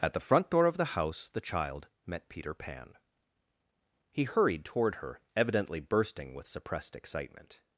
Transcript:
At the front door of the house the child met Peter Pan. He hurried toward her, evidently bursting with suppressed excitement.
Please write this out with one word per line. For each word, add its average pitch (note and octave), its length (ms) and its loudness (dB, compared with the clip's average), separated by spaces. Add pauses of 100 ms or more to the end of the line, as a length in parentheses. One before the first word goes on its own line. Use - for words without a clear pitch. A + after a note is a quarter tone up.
At D#2+ 120 0
the F#2 60 -2
front D#3+ 300 4
door E3+ 160 6
of E3+ 120 2
the E3+ 200 0
house D#2+ 320 -2
the - 100 -6
child D2 480 -2 (200)
met F2 200 -8
Peter D#2 280 -8
Pan. B1+ 380 -12 (1160)
He D3 120 -2
hurried A2+ 420 2
toward A2+ 300 0
her, - 260 -10 (140)
evidently G#2+ 440 2
bursting D2+ 540 0
with C#2 140 -10
suppressed - 500 -8
excitement. - 640 -10 (180)